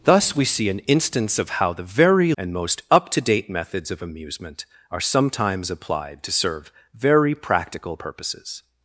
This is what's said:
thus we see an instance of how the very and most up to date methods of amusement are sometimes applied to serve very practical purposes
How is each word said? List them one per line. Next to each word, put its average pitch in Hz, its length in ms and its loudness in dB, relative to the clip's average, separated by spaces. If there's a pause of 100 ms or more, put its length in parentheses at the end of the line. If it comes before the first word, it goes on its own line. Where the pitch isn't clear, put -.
thus 190 320 4
we 139 100 4
see 110 240 -2
an 95 100 -4
instance 135 580 0
of - 240 -4
how 90 120 2
the 90 100 -10
very 165 540 4
and 90 160 -6
most 87 380 -4
up 165 200 6
to 151 100 0
date 110 280 0
methods 87 420 -6
of 90 120 -8
amusement 80 640 -12 (260)
are 90 100 -6
sometimes 101 720 -2
applied 73 540 -6
to - 80 -8
serve 80 400 -4 (200)
very 147 420 4
practical 85 640 -2
purposes - 680 -12 (220)